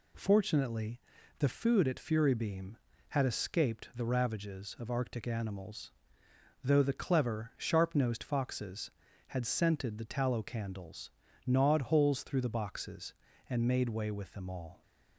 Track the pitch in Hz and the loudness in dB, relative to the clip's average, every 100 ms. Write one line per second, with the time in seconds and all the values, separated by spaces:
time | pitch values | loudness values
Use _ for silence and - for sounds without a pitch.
0 | _ - - 214 - 147 127 113 110 120 | _ -6 4 4 4 0 0 -4 -4 -6
1 | _ - - _ 135 - 226 233 131 - | _ -20 -20 _ -2 0 2 4 2 -2
2 | - 156 147 117 110 95 92 110 _ _ | 0 2 4 2 -2 -6 -8 -12 _ _
3 | _ 147 131 - - 180 135 113 - 120 | _ 0 0 0 -2 0 0 -2 -10 -6
4 | 117 123 123 110 104 95 101 - 113 120 | 0 2 0 -2 -6 -10 -10 -10 -4 -2
5 | 123 123 120 117 113 101 98 107 - _ | -2 -6 -4 -2 -2 -4 -8 -12 -16 _
6 | _ _ _ _ _ _ 127 143 135 - | _ _ _ _ _ _ 2 4 4 -2
7 | - 170 123 110 113 - - 160 165 147 | 2 2 2 -4 -6 -10 2 4 4 4
8 | 123 117 - 139 131 - 98 95 - _ | 2 0 -2 -2 -2 -6 -8 -8 -12 _
9 | _ _ _ 131 120 - 170 160 120 107 | _ _ _ -4 -2 2 2 2 -2 -4
10 | 113 - 131 117 - 117 101 92 85 - | -6 -2 0 0 -2 -4 -4 -6 -10 -14
11 | - _ _ _ 127 131 139 151 135 160 | -16 _ _ _ 0 4 4 4 4 4
12 | 143 139 - 135 120 113 104 - - 87 | 4 2 -2 -2 0 -2 -4 -6 -10 -10
13 | - _ _ _ _ 120 117 127 123 110 | -12 _ _ _ _ 0 2 2 0 0
14 | 107 101 95 101 92 92 82 87 _ _ | -2 -4 -6 -8 -6 -6 -10 -16 _ _
15 | _ | _